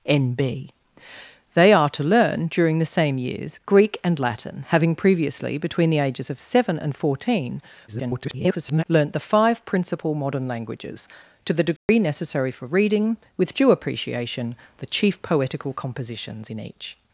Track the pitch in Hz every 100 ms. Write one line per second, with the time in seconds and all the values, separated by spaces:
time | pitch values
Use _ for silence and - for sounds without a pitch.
0 | - 147 127 123 135 120 - _ _ _
1 | - - - _ _ - 190 196 147 -
2 | 147 233 190 - 165 - 165 160 160 -
3 | 151 131 127 - 156 - - 196 208 -
4 | 175 156 123 110 - - 135 165 165 160
5 | 190 180 147 - 123 143 170 - 165 151
6 | 139 123 131 135 - 247 240 151 151 -
7 | 156 135 - 220 123 135 - - - 107
8 | 127 123 - 131 - - - 160 165 165
9 | 147 147 - 214 226 233 - 190 180 170
10 | 165 151 139 135 127 117 113 117 - -
11 | - - - _ - 160 165 151 - 226
12 | 175 139 165 147 131 - 123 175 208 208
13 | 220 226 _ - 180 - 269 180 - 127
14 | - 120 120 - 117 120 - _ 135 -
15 | 208 - - 156 131 - 143 - 135 120
16 | 117 113 - 110 107 113 107 - - -
17 | _